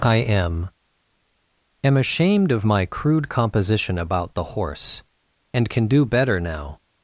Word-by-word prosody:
I 115 -3 +4
am 95 -6 -1 1.1
am 135 0 +4
ashamed 185 +9 +3
of 110 -3 0
my 100 -4 +2
crude 150 +6 -1
composition 110 -5 0
about 85 +1 -4
The - - -7
Horse, - - -3 0.5
and 120 -3 0
can 115 -1 0
do 145 +3 +4
better 120 -5 +1
now. 75 -3 -8
110 Hz, 135 wpm, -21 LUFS, 90-130 Hz, 1.1 s, I